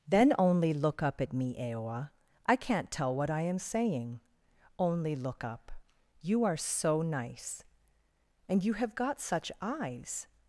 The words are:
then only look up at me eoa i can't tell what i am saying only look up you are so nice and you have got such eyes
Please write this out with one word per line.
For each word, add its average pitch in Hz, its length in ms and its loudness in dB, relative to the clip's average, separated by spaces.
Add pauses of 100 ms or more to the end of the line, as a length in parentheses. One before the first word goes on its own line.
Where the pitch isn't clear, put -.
then 220 300 8
only 180 360 4
look 147 300 0
up 143 180 0
at 131 120 -2
me 127 260 -2
eoa 117 500 -4 (380)
i 240 80 8
can't 226 340 -2
tell 131 240 0
what 143 160 0
i 156 120 0
am 180 180 0
saying 131 600 -2 (600)
only 170 360 0
look 127 300 -6
up 117 280 -8 (500)
you 226 240 2
are 175 120 0
so 156 440 0
nice 127 640 -6 (840)
and 180 160 2
you 220 100 0
have 220 220 -4
got 262 240 -2
such - 320 -4 (100)
eyes 196 680 -8 (200)